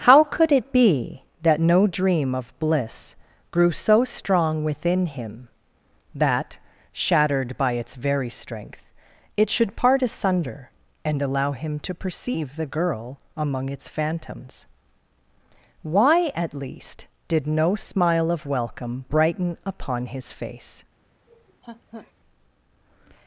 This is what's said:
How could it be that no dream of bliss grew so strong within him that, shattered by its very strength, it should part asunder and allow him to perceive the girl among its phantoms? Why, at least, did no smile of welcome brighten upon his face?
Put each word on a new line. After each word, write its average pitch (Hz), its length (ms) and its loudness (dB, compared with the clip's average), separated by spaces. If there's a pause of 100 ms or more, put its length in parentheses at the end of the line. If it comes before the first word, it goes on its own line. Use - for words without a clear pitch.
How 277 180 10
could 320 280 2
it 262 200 2
be 165 500 2 (220)
that 156 180 4
no 175 260 6
dream 175 480 0
of 127 240 -8
bliss 156 580 -2 (360)
grew 175 180 4
so 220 360 4
strong 160 580 0
within 175 400 0
him 120 460 -8 (640)
that, 135 440 0 (360)
shattered 143 640 0
by 127 160 0
its 120 220 -6
very 135 340 -2
strength, - 580 -12 (480)
it 208 140 2
should - 260 0
part 262 260 4
asunder 180 680 -2 (340)
and 147 160 -2
allow 139 300 0
him 147 300 -6
to 180 140 -8
perceive 165 600 -4
the 156 120 -4
girl 135 520 -4 (180)
among 135 340 -2
its - 180 -8
phantoms? 151 800 -6 (1160)
Why, 269 500 2
at 165 220 -4
least, - 540 -10 (180)
did 147 220 0
no 156 260 2
smile 165 560 0
of 160 160 -4
welcome 127 640 -4
brighten 170 480 2 (100)
upon 123 400 -4
his 123 240 -8
face? - 540 -12 (2500)